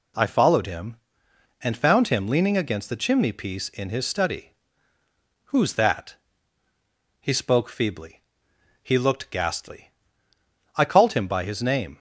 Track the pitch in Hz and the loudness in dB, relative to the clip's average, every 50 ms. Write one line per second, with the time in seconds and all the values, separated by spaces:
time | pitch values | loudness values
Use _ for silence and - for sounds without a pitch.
0 | _ _ _ 107 113 98 - 123 120 156 175 120 95 98 87 85 92 113 117 _ | _ _ _ -2 -2 0 4 4 4 6 4 2 0 -4 -8 -8 -10 -12 -14 _
1 | _ _ _ _ _ _ _ _ _ _ _ _ - 120 110 - - 147 185 240 | _ _ _ _ _ _ _ _ _ _ _ _ -6 -6 -4 0 2 4 4 4
2 | 247 - 127 101 95 104 127 160 185 202 202 196 170 127 110 101 - - 120 113 | 4 2 0 -2 0 0 0 0 0 0 0 -2 -2 -2 -4 -6 -4 -8 -8 -6
3 | - - 262 269 233 117 101 - - 98 92 95 - - _ - 98 92 104 127 | -2 0 0 2 0 0 -2 -6 -10 -8 -8 -8 -8 -10 _ -10 -8 -6 -6 -6
4 | 131 - - - 190 170 95 - - _ _ _ _ _ _ _ _ _ _ _ | -6 -6 -2 -2 -2 -2 -2 -8 -10 _ _ _ _ _ _ _ _ _ _ _
5 | _ _ _ _ _ _ _ _ _ _ - 269 196 - - - 110 104 - - | _ _ _ _ _ _ _ _ _ _ 0 2 2 2 0 2 2 2 0 0
6 | - - - _ _ _ _ _ _ _ _ _ _ _ _ _ _ _ _ _ | -8 -20 -20 _ _ _ _ _ _ _ _ _ _ _ _ _ _ _ _ _
7 | _ _ _ _ _ - 131 - - - 127 120 117 - - - 117 107 85 80 | _ _ _ _ _ -4 -4 -2 2 2 2 2 2 -2 -4 -2 -2 -2 -2 -8
8 | 80 78 - _ _ _ _ _ _ _ _ _ _ _ _ _ _ - 131 127 | -16 -18 -20 _ _ _ _ _ _ _ _ _ _ _ _ _ _ 0 0 2
9 | 123 135 127 - - _ - 92 87 82 - - _ 78 78 - _ _ _ _ | 2 2 0 0 -8 _ -4 -2 -2 -2 -4 -6 _ -16 -20 -20 _ _ _ _
10 | _ _ _ _ _ _ _ _ _ _ _ _ _ _ _ - 147 - - 185 | _ _ _ _ _ _ _ _ _ _ _ _ _ _ _ 0 0 6 6 6
11 | 226 226 - 127 98 90 95 92 87 98 104 - 120 123 135 135 95 71 73 _ | 6 6 2 -2 -2 -2 -4 -4 -4 -6 -6 -4 -2 -2 -2 -2 -4 -8 -12 _